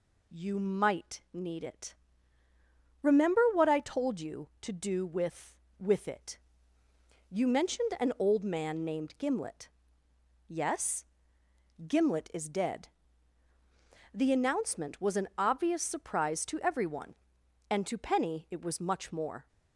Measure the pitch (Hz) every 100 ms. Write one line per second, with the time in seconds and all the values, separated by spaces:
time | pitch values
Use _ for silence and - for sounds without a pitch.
0 | _ _ _ 170 190 202 196 190 208 185
1 | - - _ 170 180 165 156 - - -
2 | _ _ _ _ _ _ _ _ _ _
3 | 285 285 320 381 480 370 311 294 - 254
4 | 254 185 156 127 151 _ - 180 208 185
5 | 185 170 175 - - _ _ _ 190 196
6 | - - - - _ _ _ _ _ _
7 | _ _ _ 190 254 254 370 - 466 392
8 | 247 - 190 214 202 165 156 160 160 156
9 | 156 - 285 240 - - - _ _ _
10 | _ _ _ _ _ 160 151 311 - -
11 | - _ _ _ _ _ _ - 160 311
12 | 320 160 - 170 156 185 170 - - _
13 | _ _ _ _ _ _ _ _ _ -
14 | - 202 269 262 254 349 440 - 147 -
15 | 202 196 190 - 202 269 339 339 - 311
16 | - 180 156 160 - - - 277 175 147
17 | - - _ _ _ _ _ 202 190 226
18 | - 381 175 160 - 170 170 - 175 185
19 | - 160 156 101 _ _ _